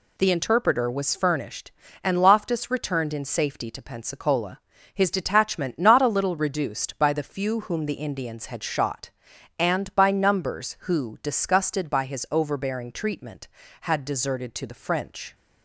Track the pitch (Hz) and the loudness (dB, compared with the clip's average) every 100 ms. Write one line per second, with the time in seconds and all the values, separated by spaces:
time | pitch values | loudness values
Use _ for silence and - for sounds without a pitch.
0 | _ _ 190 175 - 233 175 131 120 131 | _ _ 2 2 2 2 4 2 0 -2
1 | 143 - 180 156 101 - - _ - - | -4 0 0 0 -4 -14 -16 _ -20 -6
2 | 190 180 185 208 - 240 - 247 - 170 | 0 6 8 6 4 -4 -2 -4 0 -2
3 | 156 147 143 - 147 - 113 - - 120 | 0 -4 -2 0 0 -2 -10 -10 -12 -10
4 | - 135 151 131 101 - _ _ - - | -10 -4 2 2 0 -10 _ _ -14 0
5 | 185 190 - 208 220 - - - 196 247 | 0 0 2 2 2 -2 -6 4 6 6
6 | 254 202 190 160 151 143 131 107 - - | 6 2 0 0 -2 0 -4 -4 -8 0
7 | 147 147 135 - 208 226 - 165 147 143 | 0 2 -6 -6 -4 -4 -2 -2 -2 -4
8 | 151 139 123 113 - 113 - - 110 - | -4 -6 -8 -8 -10 -10 -6 0 0 -2
9 | - _ _ - - - 175 185 196 - | -16 _ _ -20 -20 -2 0 0 0 4
10 | 196 196 196 196 143 80 - - - 170 | 4 4 2 2 -2 -6 -10 -10 -2 0
11 | 120 110 147 - - 185 185 196 160 139 | 0 -6 -6 -6 2 2 2 -4 -2 -2
12 | 135 139 - 160 151 143 135 127 120 - | -2 -8 -2 -2 0 -2 -2 -4 -8 -6
13 | 214 202 123 92 - - - - - 156 | -6 -6 -10 -16 -20 -20 -20 -12 -2 -2
14 | 135 135 139 131 123 - 113 117 - 165 | -2 -4 -2 -4 -6 -8 -10 -10 -4 -4
15 | 82 - - _ _ _ | -4 -12 -16 _ _ _